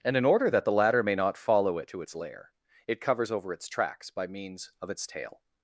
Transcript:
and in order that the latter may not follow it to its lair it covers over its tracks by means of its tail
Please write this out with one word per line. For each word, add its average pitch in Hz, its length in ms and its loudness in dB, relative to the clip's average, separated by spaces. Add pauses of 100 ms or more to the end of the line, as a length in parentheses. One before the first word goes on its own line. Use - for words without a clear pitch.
and 131 140 2
in 127 80 2
order 214 240 4
that - 180 2
the 110 60 4
latter 107 320 4
may 101 120 2
not 95 220 2
follow 101 420 2
it - 100 -10
to 90 140 -10
its 78 140 -12
lair 82 360 -10 (360)
it 113 140 -4
covers 120 300 0
over 95 220 -4
its - 160 -10
tracks - 420 -4
by 92 160 -6
means 95 460 -12 (100)
of 92 80 -10
its - 160 -8
tail - 340 -12 (220)